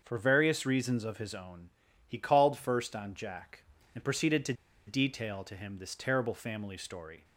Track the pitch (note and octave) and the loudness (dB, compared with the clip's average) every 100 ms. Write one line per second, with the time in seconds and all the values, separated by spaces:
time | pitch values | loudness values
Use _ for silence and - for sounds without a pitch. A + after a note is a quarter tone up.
0 | - A#2+ B2 C#3 D#3 D3+ C3 C3 B2 B2 | -6 0 6 6 6 2 2 2 2 -2
1 | A2 G#2 G#2 F#2+ F#2 F2 F2 _ _ _ | -2 -6 -8 -8 -12 -14 -18 _ _ _
2 | _ A#2+ - C#3+ C#3+ C3+ - B2 - A2 | _ -10 6 8 8 4 0 0 0 -8
3 | G2+ F#2 G#2+ F2+ - - _ _ _ A#2 | -8 -8 -8 -8 -14 -20 _ _ _ -6
4 | - C3 D#3+ D3+ C3+ B2 _ _ - C3+ | -4 0 2 2 0 -6 _ _ -4 2
5 | C3+ - A2+ G2 F#2+ F#2+ G#2 G2 F#2 - | 2 0 -6 -6 -8 -10 -10 -10 -10 -6
6 | - C3 A#2+ G#2 A#2+ G#2+ G2+ F#2+ - F#2 | 0 2 0 -4 -6 -6 -8 -10 -10 -10
7 | D#2+ E2 _ | -12 -16 _